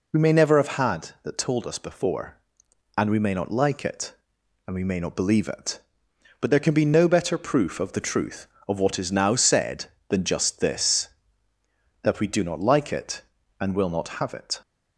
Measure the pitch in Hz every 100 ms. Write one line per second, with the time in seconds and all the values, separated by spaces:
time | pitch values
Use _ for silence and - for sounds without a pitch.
0 | _ 156 156 160 151 151 139 - 127 82
1 | - _ - - - 123 76 - - -
2 | 92 64 - _ _ _ _ _ _ -
3 | 107 107 104 92 67 113 147 - - -
4 | - _ _ _ _ _ - 92 92 90
5 | 85 - 95 110 82 - - - _ _
6 | _ _ _ _ 117 143 160 151 151 156
7 | 170 175 - 165 - 139 82 - 95 104
8 | - - 53 - - _ - 101 95 -
9 | 90 98 98 123 - 131 60 67 - _
10 | _ 190 175 76 - - 85 - - -
11 | - _ _ _ _ _ _ _ _ _
12 | 107 98 104 107 87 78 104 147 143 69
13 | - - _ _ _ _ 98 95 95 82
14 | - - 143 - - - _ _ _